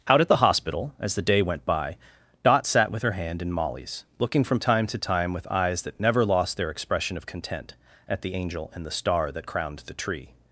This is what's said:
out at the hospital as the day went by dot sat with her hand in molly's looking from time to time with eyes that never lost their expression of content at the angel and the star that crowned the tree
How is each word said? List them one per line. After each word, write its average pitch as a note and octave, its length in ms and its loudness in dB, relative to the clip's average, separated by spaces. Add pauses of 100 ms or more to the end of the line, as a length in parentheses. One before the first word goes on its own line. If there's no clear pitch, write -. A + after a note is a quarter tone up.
out C#3 140 8
at E3+ 60 2
the F#3+ 100 6
hospital F#2+ 600 2
as G#2 160 -4
the G2+ 60 -2
day G2+ 200 4
went F2 240 -2
by D2+ 320 -2 (460)
dot B2+ 240 4
sat G#2+ 240 2
with A2 120 -6
her A#2 100 0
hand E2+ 300 -4
in F2 100 -4
molly's C#2 540 -6 (120)
looking B2+ 260 2
from A#2+ 160 0
time A2+ 260 2
to G#2 120 -6
time F2+ 360 0
with E2 180 -6
eyes F2+ 300 0
that - 180 -10
never A2+ 240 4
lost F2+ 320 2
their E2+ 140 -2
expression E2+ 480 -4
of D#2 80 -10
content E2 480 -8 (340)
at G2 140 -6
the F#2 120 -4
angel F2 440 -4
and E2+ 100 -8
the D#2 60 -8
star E2 400 0
that D#2 160 -8
crowned D2+ 320 -6
the - 140 -16
tree C#2+ 360 -8 (220)